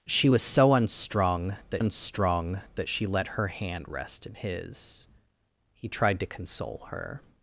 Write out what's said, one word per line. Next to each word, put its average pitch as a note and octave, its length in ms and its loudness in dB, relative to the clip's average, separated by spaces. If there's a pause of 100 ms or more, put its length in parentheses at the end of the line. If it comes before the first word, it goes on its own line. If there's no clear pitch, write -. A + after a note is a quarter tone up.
She - 220 4
was B2+ 160 6
so C3+ 320 6
unstrung F#2+ 800 2 (140)
that G2 120 -2
unstrung F2+ 840 0 (140)
that - 120 -4
she - 180 -2
let F#2+ 300 -2
her G#2 120 0
hand F2+ 400 -6
rest - 380 -6
in - 80 -12
his. - 760 -6 (680)
He - 140 -12
tried G2+ 320 2
to F#2+ 60 -2
console - 640 -6
her. - 340 -10 (180)